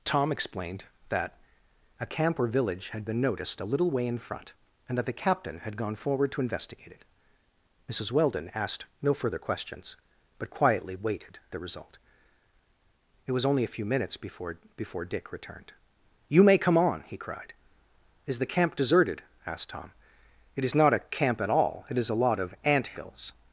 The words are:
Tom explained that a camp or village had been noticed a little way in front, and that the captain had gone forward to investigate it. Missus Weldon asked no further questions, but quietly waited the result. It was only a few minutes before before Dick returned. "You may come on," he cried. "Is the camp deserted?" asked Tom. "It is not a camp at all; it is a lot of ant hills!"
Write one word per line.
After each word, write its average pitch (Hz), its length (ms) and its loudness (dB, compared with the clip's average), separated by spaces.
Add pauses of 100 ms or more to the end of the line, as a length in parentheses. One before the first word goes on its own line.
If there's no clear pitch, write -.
Tom 147 260 2
explained 95 540 -4 (240)
that 92 280 -2 (600)
a 123 60 -6
camp 160 340 -2
or 120 80 2
village 107 420 -2
had 107 160 -8
been 110 160 0
noticed 98 400 0
a 95 40 -6
little 151 260 0
way 123 160 0
in 120 100 -2
front, - 360 -12 (360)
and 123 80 0
that 120 80 0
the 123 80 -4
captain 190 460 -2
had 107 180 -8
gone 107 180 -2
forward 139 360 0
to - 100 -4
investigate 110 500 -4
it. - 140 -20 (840)
Missus 110 240 -4
Weldon 120 420 2
asked 107 320 -2 (160)
no 143 120 2
further 120 260 -2
questions, - 560 -6 (440)
but 127 100 -8
quietly 107 460 2
waited 101 440 -6 (100)
the 90 100 -6
result. - 380 -10 (1300)
It 131 60 -4
was 127 140 2
only 139 180 4
a 104 100 -6
few 107 120 -6
minutes 117 300 -2
before 87 420 -10 (180)
before 90 280 -6
Dick 90 280 -8
returned. - 420 -14 (540)
"You 160 140 8
may 196 160 10
come 170 200 6
on," 139 240 2
he - 160 -12
cried. - 360 -12 (720)
"Is 127 120 -2
the 123 80 0
camp 175 280 2
deserted?" 131 480 4 (240)
asked - 240 -6
Tom. - 220 -12 (640)
"It 131 100 -2
is 123 100 0
not 147 200 8
a 98 100 -2
camp - 360 0
at 101 100 -2
all; 120 400 2
it 123 80 0
is 117 100 0
a 113 140 0
lot 113 160 2
of 92 240 -6
ant 143 260 2
hills!" - 440 -10 (200)